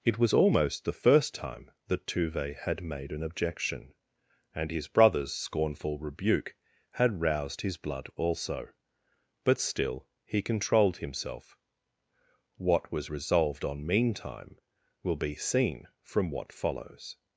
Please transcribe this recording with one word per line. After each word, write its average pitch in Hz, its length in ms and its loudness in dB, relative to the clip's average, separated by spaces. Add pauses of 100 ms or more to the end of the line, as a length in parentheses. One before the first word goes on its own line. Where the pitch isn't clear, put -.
It 107 140 2
was 113 160 4
almost 120 500 4
the 82 100 -2
first 143 400 4
time 65 380 -10 (160)
that - 180 -2
Tuve 80 540 -2
had 85 220 -4
made 71 300 -6
an 78 100 -4
objection, 80 720 -4 (600)
and 80 160 -4
his 80 180 -6
brother's 82 440 4
scornful 76 680 -4
rebuke 76 580 -2 (380)
had 113 260 0
roused 76 420 -2
his 95 160 -2
blood 69 380 -6
also; 80 540 -2 (720)
but 131 160 4
still 65 480 -4 (160)
he 104 180 -2
controlled 107 560 2
himself. 67 580 -8 (1000)
What 90 360 2
was 78 200 -4
resolved 76 540 0
on 73 220 -4
meantime 92 720 -2 (460)
will 85 120 0
be 76 200 -2
seen 92 520 -2 (140)
from 95 280 -2
what 65 220 -6
follows. - 680 -6 (180)